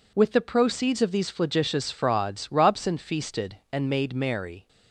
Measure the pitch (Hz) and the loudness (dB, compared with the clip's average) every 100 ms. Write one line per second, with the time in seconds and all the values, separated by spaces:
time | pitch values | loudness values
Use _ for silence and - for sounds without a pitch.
0 | _ - 214 240 - 240 240 - 254 240 | _ 2 4 2 2 2 2 2 -2 0
1 | 214 196 185 - 160 160 147 147 - - | 0 0 -2 -2 0 0 0 -2 -4 -2
2 | 131 110 101 101 - 143 170 208 190 170 | 0 2 0 -6 -2 4 4 4 -4 -4
3 | - 160 - - 98 - _ 139 135 135 | -4 -6 -4 -6 -6 -10 _ -4 -2 0
4 | 135 127 135 110 90 90 _ _ _ | -2 -2 -2 -4 -6 -12 _ _ _